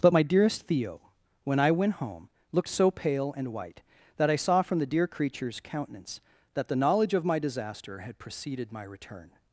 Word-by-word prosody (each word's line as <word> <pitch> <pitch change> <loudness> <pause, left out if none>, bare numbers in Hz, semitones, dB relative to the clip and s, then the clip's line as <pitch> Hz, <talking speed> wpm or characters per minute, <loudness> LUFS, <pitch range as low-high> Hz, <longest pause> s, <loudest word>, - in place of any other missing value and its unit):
But 175 -1 +8
my 165 -2 +7
dearest 195 +7 +3
Theo, 135 - -2 0.4
when 140 0 0
I 145 +3 +6
went 195 +4 +2
home, 100 - -9 0.2
looked 180 +1 +1
so 190 -1 +5
pale 145 -6 -2
and 130 -3 -5
white, 90 -6 -10 0.3
that 150 0 +4
I 150 - +3
saw 180 +5 +4
from 180 -1 -1
the 145 - 0
dear 165 +6 +1
creature's 130 -8 -4
countenance 135 - -9 0.3
that - - -4
the - - -1
knowledge 200 +10 +3
of 185 -3 +2
my 165 -3 +2
disaster 110 -8 -7
had 115 +6 -13
preceded 125 -6 -8
my 105 -2 -10
return. 95 -3 -16
145 Hz, 195 wpm, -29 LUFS, 115-175 Hz, 0.4 s, But